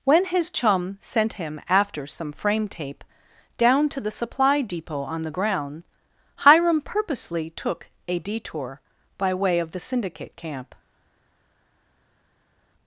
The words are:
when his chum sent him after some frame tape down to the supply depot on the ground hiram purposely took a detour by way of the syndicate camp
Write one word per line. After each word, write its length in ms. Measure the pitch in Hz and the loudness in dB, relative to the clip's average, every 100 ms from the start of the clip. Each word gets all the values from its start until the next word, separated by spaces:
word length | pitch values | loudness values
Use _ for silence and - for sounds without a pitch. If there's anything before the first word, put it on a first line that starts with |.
when 220 | - 320 | 6 4
his 240 | 381 359 - | 4 0 0
chum 480 | - 233 185 180 196 | 0 2 2 0 -6
sent 340 | - 226 214 | -2 0 0
him 280 | - 156 156 - | -2 -6 -8 2
after 380 | 185 202 - 139 | 2 2 -4 -8
some 240 | - 151 | -6 -8
frame 360 | 147 208 214 214 | -2 0 0 -2
tape 360 | - 139 143 - _ _ _ _ - | -6 -8 -8 -18 _ _ _ _ 2
down 300 | 233 269 302 | 4 4 2
to 120 | - | 0
the 100 | 208 | -6
supply 500 | - 233 - 269 294 | -4 -6 2 2 2
depot 420 | 226 170 160 147 | 0 -6 -4 -6
on 180 | 135 160 | -4 -4
the 100 | 160 | -4
ground 540 | 156 214 180 143 151 - _ _ _ _ - | -2 -2 -2 -4 -10 -16 _ _ _ _ 4
hiram 440 | 277 330 339 320 | 6 8 6 0
purposely 680 | - 415 427 269 - 170 160 | 0 -4 -2 -4 -2 -4 -4
took 400 | - 247 175 - _ - | -6 -4 -4 -10 _ -4
a 120 | 175 | -4
detour 640 | 175 220 - 156 127 135 _ _ _ - | -2 -6 -6 -8 -8 -10 _ _ _ -2
by 160 | 190 | -2
way 260 | 185 190 175 | 2 2 2
of 120 | 165 | 0
the 80 | 175 | -6
syndicate 580 | - 254 196 - 135 - | -2 -2 -2 -8 -14 -10
camp 360 | 160 139 131 - _ _ _ _ _ _ _ _ _ _ _ _ _ _ _ _ _ _ _ _ | -8 -8 -10 -18 _ _ _ _ _ _ _ _ _ _ _ _ _ _ _ _ _ _ _ _